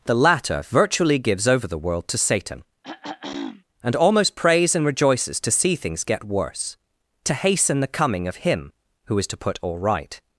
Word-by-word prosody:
The - - +1
latter 70 - +3
virtually 170 - +2
gives 100 -3 -1
over 130 -1 +3
the 85 - -7
world 85 +2 -5
to - - -3
Satan, - - 0 1.2
and 120 -1 -2
almost 200 +3 +4
prays 170 0 +4
and 160 -4 +1
rejoices 135 -3 +1
to 115 - -2
see 180 +9 +4
things 80 - -5
get 110 +1 -3
worse, 100 -2 -5 0.5
to - - 0
hasten 190 -7 +2
the 135 - -1
coming 90 -8 -2
of 90 - -7
Him 70 - -2 0.3
who 105 - -3
is 100 - -1
to - - -8
put - - -6
all 85 -1 -6
right. 95 -8 -3
125 Hz, 180 wpm, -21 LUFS, -, 1.2 s, almost